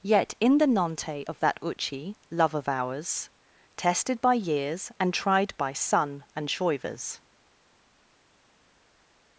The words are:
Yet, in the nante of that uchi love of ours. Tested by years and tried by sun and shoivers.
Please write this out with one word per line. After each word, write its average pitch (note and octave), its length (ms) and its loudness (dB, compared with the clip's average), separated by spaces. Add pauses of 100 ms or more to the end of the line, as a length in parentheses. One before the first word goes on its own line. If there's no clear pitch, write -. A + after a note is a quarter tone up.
Yet, G3 360 4
in C4 180 6
the D4+ 80 6
nante E3 640 0
of D3+ 140 -8
that - 200 2
uchi D3+ 540 -6 (160)
love D#3+ 240 2
of D3 140 -2
ours. C3 600 -4 (460)
Tested F3+ 460 0
by B3+ 140 4
years D#3+ 640 -2
and F3+ 120 2
tried F#3+ 460 2
by C3+ 160 -2
sun C#3+ 500 0 (120)
and D3+ 160 -4
shoivers. C3 720 -4 (2250)